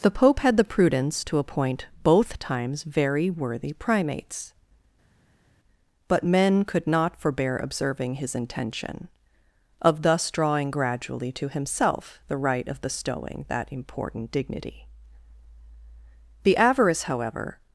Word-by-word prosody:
The 205 - +5
pope 265 +7 +6
had 255 -4 +4
the 235 - +8
prudence 155 -8 +2
to 155 - -1
appoint 135 -2 -2 0.2
both 170 +9 +5
times 130 +3 -4
very 150 +1 0
worthy 135 -7 -5
primates; 185 - -2 1.5
but - - +2
men 190 +3 +5
could 170 -5 -3
not 165 +2 +1
forbear 130 -4 -1
observing 135 -1 -3
his 135 -2 -5
intention 120 -2 -7 0.7
of 160 -2 +4
thus 165 0 +3
drawing 150 -3 0
gradually 125 -2 -3
to 145 -4 -5
himself 140 -1 -2
the - - -2
right 130 -3 0
of 135 - -7
bestowing 135 0 -6
that - - -4
important 125 -3 -9
dignity. 130 - -6 1.6
The 190 - +6
avarice, 235 -7 +5
however 120 -4 -5
145 Hz, 120 wpm, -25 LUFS, 130-170 Hz, 1.6 s, the